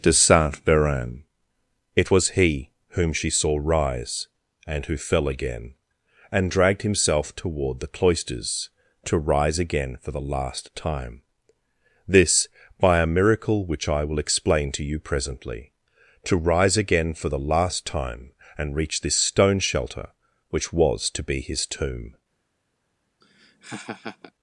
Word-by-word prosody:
de - - +5
Saint 80 -3 +6
Véran; 70 -5 +1 0.7
it - - +2
was 95 -3 +4
he 80 -9 +2 0.2
whom 85 -3 -1
she - - -1
saw 75 - +2
rise 70 -6 -2 0.4
and 75 -3 -6
who - - -4
fell 75 - 0
again 65 -1 -7 0.6
and 95 -2 0
dragged 95 +2 +3
himself 85 -8 +1
toward 70 -8 -6
the - - -10
cloisters 85 -9 -1 0.3
to - - 0
rise 75 +4 +1
again 70 -8 -3
for - - -10
the 75 - -7
last 65 -3 -6
time, 65 -6 -8 0.8
this 90 -4 +6 0.3
by 90 -3 +5
a 80 - +2
miracle 105 +4 +2
which 80 -4 -5
I 75 0 0
will 75 0 -4
explain 75 -1 +1
to 75 - -5
you 75 +2 -5
presently, - - -7 0.5
to 100 - +2
rise 85 +4 +3
again 85 -6 +1
for - - -6
the 70 - -5
last 85 +4 0
time 65 -1 -7 0.3
and 75 -1 -6
reach 80 +1 -2
this - - +1
stone 100 0 +4
shelter, 95 - -3 0.4
which - - -3
was - - +1
to - - -6
be 70 -2 -4
his - - -3
tomb." 60 -3 -8
75 Hz, 140 wpm, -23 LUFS, 70-90 Hz, 0.8 s, Saint